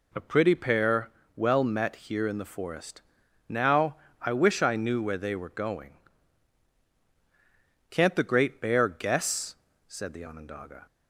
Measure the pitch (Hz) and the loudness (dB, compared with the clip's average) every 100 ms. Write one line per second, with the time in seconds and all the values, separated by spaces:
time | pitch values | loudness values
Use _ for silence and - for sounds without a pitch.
0 | _ 107 - 147 165 175 - 113 110 113 | _ -10 0 4 4 2 2 2 4 0
1 | 107 _ _ - 113 135 127 107 113 - | -2 _ _ -2 2 2 2 0 -2 -6
2 | - 107 107 104 95 - 92 78 - - | -8 -4 -2 -4 -8 -8 -8 -10 -14 -20
3 | _ _ _ _ - 113 131 147 156 - | _ _ _ _ -8 0 2 4 2 -4
4 | - _ - 123 185 202 139 113 113 120 | -20 _ -4 2 2 4 0 0 -2 -2
5 | 104 95 101 98 87 - 107 92 69 69 | -2 -4 -4 -6 -8 -6 -6 -6 -12 -20
6 | _ _ _ _ _ _ _ _ _ _ | _ _ _ _ _ _ _ _ _ _
7 | _ _ _ _ _ _ _ _ _ - | _ _ _ _ _ _ _ _ _ 2
8 | 180 180 139 123 135 - 110 123 113 80 | 2 2 2 2 2 -2 0 2 2 -2
9 | 98 135 - - - - _ _ _ - | -2 0 -2 -6 -8 -14 _ _ _ -12
10 | 95 82 82 80 76 76 73 69 - _ | -10 -10 -14 -14 -16 -16 -16 -18 -20 _